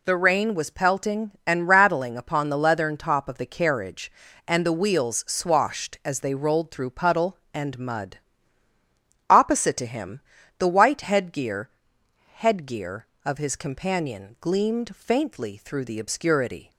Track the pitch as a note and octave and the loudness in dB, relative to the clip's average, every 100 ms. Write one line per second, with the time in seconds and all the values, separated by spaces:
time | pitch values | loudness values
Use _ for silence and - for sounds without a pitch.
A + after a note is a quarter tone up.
0 | - F3+ F#3 F#3+ A3 F#3 D3 - F#3 F#3+ | -2 2 4 4 0 -2 -4 2 2 2
1 | G#3+ G#3 A3 _ - E3+ E3+ F#3+ G3+ D#3 | -2 -4 -6 _ -2 0 6 8 8 4
2 | B2 A#2+ - D#3 D3 C#3+ D#3 E3 D#3 D3 | -4 -8 -2 0 0 2 2 2 0 -4
3 | E3+ C#3+ - B2+ B2+ - E3+ B2+ F#2+ F2 | -2 -2 -2 -10 -10 -2 0 0 -4 -12
4 | - _ - - - E3+ E3+ E3 G#3 E3+ | -16 _ -20 -20 -2 0 0 0 2 0
5 | A#2+ A2 - - F3+ D#3 A2 - - - | 0 -4 -6 -6 2 2 2 -4 -12 -10
6 | D3 C3+ C#3 C3+ D3+ D#3+ D#3+ - B2+ - | -8 -6 -4 -2 0 0 -2 -8 -8 -2
7 | F3+ E3 F3+ - _ D#3 C#3+ B2+ B2+ A2+ | 0 0 -2 -6 _ -8 -6 -6 -8 -8
8 | F#2+ - _ _ _ _ _ _ _ _ | -8 -14 _ _ _ _ _ _ _ _
9 | _ _ _ G#3 - D4 E3 - A#2 A#2+ | _ _ _ 6 6 0 0 -2 -8 -8
10 | F#2 A#2+ _ _ _ _ F3+ F#3 A#3 D4 | -10 -14 _ _ _ _ 2 6 4 4
11 | - G3+ F3+ D3 A#2+ G2 A2 _ _ _ | 0 0 0 -6 -4 -4 -8 _ _ _
12 | _ _ _ - A3+ G3 C3+ A2+ F2+ G2+ | _ _ _ 0 0 0 -6 -8 -8 -10
13 | _ _ D3 C#3 D3 - D3 C3 F#3 F#3 | _ _ -6 -4 -6 -6 -8 -6 -4 -2
14 | D3 G2+ G2 A2+ E3+ F#3+ G#3+ A#3 A#3 F#3+ | -4 -8 -14 -8 -2 0 0 -2 -6 -12
15 | - A#3+ D4+ - A2 G2+ - C#3+ A#2+ A2 | -2 0 0 -6 -10 -10 -8 -8 -6 -8
16 | G#2+ - E3 D3+ A#2+ F2 - | -8 -4 2 2 0 -8 -16